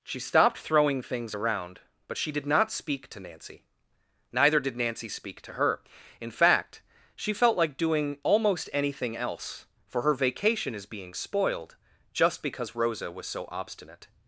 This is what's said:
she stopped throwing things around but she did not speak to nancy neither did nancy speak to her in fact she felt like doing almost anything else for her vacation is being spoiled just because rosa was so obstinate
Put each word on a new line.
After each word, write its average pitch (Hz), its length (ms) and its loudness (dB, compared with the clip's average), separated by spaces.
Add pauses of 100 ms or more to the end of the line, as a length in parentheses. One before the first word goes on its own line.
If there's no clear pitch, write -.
she - 160 -8
stopped 175 380 4
throwing 147 440 4
things 120 340 -4
around 101 480 -2 (280)
but 95 80 -6
she 156 160 -4
did 143 140 -4
not 156 260 2
speak - 380 -6
to 104 100 -12
nancy 82 420 -14 (720)
neither 147 260 4
did 131 160 0
nancy 120 340 -4
speak - 340 -10
to 92 100 -16
her 120 280 0 (380)
in 117 140 -8
fact 160 500 2 (320)
she - 180 -4
felt 233 240 4
like 160 200 2
doing 151 480 0
almost 202 480 2
anything 135 440 0
else - 500 -6 (200)
for 123 160 0
her 147 120 4
vacation 135 600 0
is 101 120 -8
being 92 280 -10
spoiled 110 640 -2 (360)
just - 300 2
because 113 320 -6
rosa 113 360 -2
was 90 160 -10
so 92 220 -6
obstinate 85 600 -10 (180)